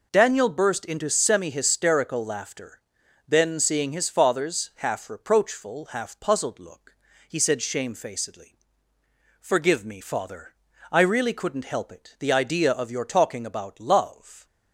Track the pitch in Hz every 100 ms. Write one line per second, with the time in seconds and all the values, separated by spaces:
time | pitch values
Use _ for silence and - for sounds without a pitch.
0 | _ 185 247 262 247 151 196 180 - 160
1 | 151 - - 208 175 131 123 - 170 151
2 | 123 123 110 104 98 - 90 - _ _
3 | _ _ _ 151 165 160 - 151 143 160
4 | 165 - 135 127 147 170 - - 131 107
5 | - 107 - 214 - - 101 131 156 120
6 | 107 - - 214 131 - 85 82 _ _
7 | _ _ _ 160 - 135 - 147 127 107
8 | 117 95 - 87 78 _ _ _ _ _
9 | _ _ _ _ - 185 160 143 107 98
10 | - 127 95 90 - _ _ _ - 165
11 | 180 233 247 - 180 139 127 131 - -
12 | - _ 135 135 127 170 151 120 117 123
13 | 117 190 165 123 113 107 98 _ 113 190
14 | 87 - - - _ _ _